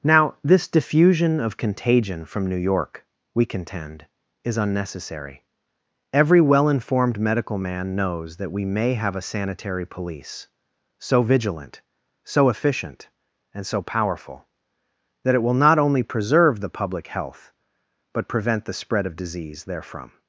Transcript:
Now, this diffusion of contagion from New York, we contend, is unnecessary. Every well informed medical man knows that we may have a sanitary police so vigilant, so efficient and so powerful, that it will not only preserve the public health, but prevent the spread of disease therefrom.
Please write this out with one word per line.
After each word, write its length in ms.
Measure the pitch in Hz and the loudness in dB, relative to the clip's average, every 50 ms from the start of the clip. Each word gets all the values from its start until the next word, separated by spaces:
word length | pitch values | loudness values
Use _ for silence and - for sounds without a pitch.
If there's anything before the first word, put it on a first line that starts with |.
| - | 4
Now, 300 | 147 160 156 156 143 - _ - | 6 6 6 6 4 -2 _ 4
this 240 | 139 180 180 - | 4 4 4 4
diffusion 720 | - - 160 135 - - 156 170 185 180 151 170 160 160 156 | 2 0 0 0 2 4 6 6 6 6 4 2 2 2 0
of 180 | 117 110 104 | 0 -2 -2
contagion 680 | - - 107 98 - - 123 123 123 107 95 90 82 82 | -2 -2 -2 -2 -2 2 4 4 4 4 0 -6 -8 -8
from 240 | - - 107 95 92 | -6 -4 -4 -2 -2
New 80 | 92 | -2
York, 480 | 90 90 95 95 90 76 _ - - _ _ _ _ _ _ _ | -2 0 0 0 0 -2 _ -10 -20 _ _ _ _ _ _ _
we 100 | 117 120 | 0 0
contend, 640 | - - 95 87 - - 87 78 78 78 78 78 _ _ _ _ _ _ _ _ | 0 -2 -6 -6 -6 -10 -10 -10 -10 -14 -16 -20 _ _ _ _ _ _ _ _
is 140 | 120 110 | -4 -2
unnecessary. 840 | 110 104 101 101 101 98 - - 95 - - 82 76 71 71 69 - _ _ _ _ _ _ _ _ _ _ _ _ _ _ | 0 0 0 0 -2 -2 -4 -8 -12 -12 -10 -10 -10 -10 -12 -16 -20 _ _ _ _ _ _ _ _ _ _ _ _ _ _
Every 300 | - 143 151 147 175 175 | 2 2 4 6 6 6
well 280 | 160 139 139 139 147 151 | 6 6 4 4 4 2
informed 500 | 147 131 - - 135 127 127 123 110 104 | 2 0 0 0 0 2 2 0 0 0
medical 400 | 110 110 110 117 - - 110 98 | 0 0 0 0 -2 -2 -4 -4
man 380 | 95 92 90 90 92 95 95 | -4 -4 -4 -4 -4 -4 -2
knows 420 | 101 98 92 87 82 82 82 82 85 | -2 -2 -2 -4 -6 -8 -10 -10 -8
that 140 | 98 85 | -8 -6
we 120 | 87 101 98 | -4 -4 -4
may 300 | 95 98 107 113 123 127 | -2 -2 0 0 0 -2
have 200 | 107 110 101 92 | 0 -2 -4 -4
a 80 | 95 | -4
sanitary 640 | 90 - - 107 98 98 92 - - 101 92 92 90 | -8 -6 -6 -6 -4 -4 -6 -6 -6 -6 -6 -6 -6
police 600 | - - - 90 87 82 71 - - - - - _ _ _ _ _ _ _ _ _ _ _ | -8 -8 -8 -8 -8 -8 -10 -14 -16 -16 -18 -18 _ _ _ _ _ _ _ _ _ _ _
so 240 | - - 135 123 | -2 2 2 2
vigilant, 600 | 120 110 131 131 113 104 85 78 71 64 - - _ _ _ _ _ _ _ _ _ | 4 4 2 2 2 -2 -6 -6 -12 -14 -18 -20 _ _ _ _ _ _ _ _ _
so 240 | - - 147 139 127 | -2 2 4 4 4
efficient 600 | 110 - - 147 135 - - 76 64 _ - _ _ _ _ _ _ _ _ _ _ | 2 0 -2 -2 -2 -2 -10 -12 -14 _ -20 _ _ _ _ _ _ _ _ _ _
and 120 | 101 95 | -12 -8
so 160 | - - 101 | -4 -6 -6
powerful, 640 | 87 - - 113 110 101 87 85 - 69 67 65 _ _ _ _ _ _ _ _ _ _ _ _ _ _ _ _ _ | -6 -2 -2 -2 0 0 -2 -6 -8 -18 -18 -18 _ _ _ _ _ _ _ _ _ _ _ _ _ _ _ _ _
that 100 | 131 123 | 0 0
it 80 | 123 | 2
will 160 | 113 120 123 127 | 2 2 2 4
not 200 | 143 151 160 156 | 4 4 6 4
only 260 | 147 147 143 135 120 | 4 2 2 0 -2
preserve 560 | - - 117 101 107 139 170 175 156 120 104 | -2 -4 -4 -2 2 4 4 4 4 2 0
the 100 | 101 90 | -6 -10
public 380 | - - 104 92 92 85 - - | -6 -6 -6 -4 -4 -8 -8 -6
health, 440 | - 98 78 67 - - - _ _ _ _ _ _ _ _ _ _ _ _ _ | -8 -6 -6 -8 -12 -16 -20 _ _ _ _ _ _ _ _ _ _ _ _ _
but 160 | _ 117 - - | _ -8 -6 -4
prevent 360 | - 113 101 117 113 107 - | -4 -2 0 0 -2 -2 -4
the 80 | - 95 | -8 -10
spread 320 | - - _ 117 104 92 | -10 -4 _ -2 0 0
of 100 | 92 82 | -2 -6
disease 480 | 85 92 85 85 90 80 78 76 78 - | -6 -8 -8 -6 -8 -8 -10 -12 -14 -10
therefrom. 480 | 95 90 82 80 - - 73 65 57 _ _ _ | -10 -10 -10 -10 -12 -14 -16 -16 -16 _ _ _